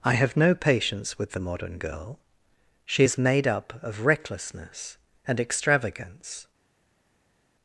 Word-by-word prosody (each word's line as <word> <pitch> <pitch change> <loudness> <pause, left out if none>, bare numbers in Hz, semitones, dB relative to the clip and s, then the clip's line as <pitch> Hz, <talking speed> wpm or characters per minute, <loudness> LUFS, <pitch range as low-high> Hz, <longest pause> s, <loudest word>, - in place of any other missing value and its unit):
I 120 - +3
have 125 0 +2
no 165 +4 +6
patience 110 - 0
with - - -6
the - - -5
modern 90 -1 -8
girl; - - -10 0.7
she - - +4
is 135 -1 +5
made 130 +2 +3
up 125 - -2
of 110 +1 -8
recklessness 155 0 -2 0.3
and 125 -1 0
extravagance." 120 - -1
125 Hz, 125 wpm, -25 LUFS, 110-140 Hz, 0.7 s, no